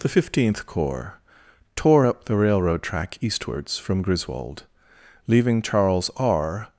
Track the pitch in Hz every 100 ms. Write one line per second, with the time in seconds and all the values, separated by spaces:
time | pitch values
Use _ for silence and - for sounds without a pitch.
0 | 143 190 - - 113 101 - - 73 65
1 | 98 - _ _ _ _ _ - 156 151
2 | 123 - - 104 104 101 90 82 - 87
3 | 87 - 113 - - - - - - 95
4 | 92 87 - 64 62 - - _ _ -
5 | - _ - 117 120 113 - 107 98 92
6 | 87 - 127 85 78 98 107